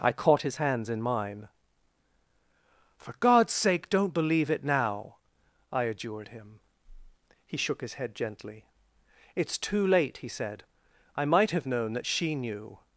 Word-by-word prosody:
I 120 - +5
caught 150 +4 +4
his 140 -5 -4
hands 130 -7 -1
in 115 -1 -4
mine. 105 -4 -4 1.5
"For - - -14
God's 240 -1 +7
sake 185 -4 +2
don't 195 -2 +2
believe 160 -2 +2
it 155 - -1
now!" 120 -8 -1 0.5
I 125 -2 0
adjured 110 -1 -6
him. 110 -2 -19 0.8
He - - -8
shook - - -1
his - - -8
head - - -8
gently. 105 0 -8 0.7
"It's - - -1
too 205 -1 -1
late," 180 -7 +3
he - - -11
said. - - -7 0.5
"I 145 +1 -1
might 185 +8 +5
have 170 -5 -2
known 120 -3 -2
that 125 - -5
she 160 -3 0
knew." 110 -6 -8
130 Hz, 155 wpm, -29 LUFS, 110-165 Hz, 1.5 s, God's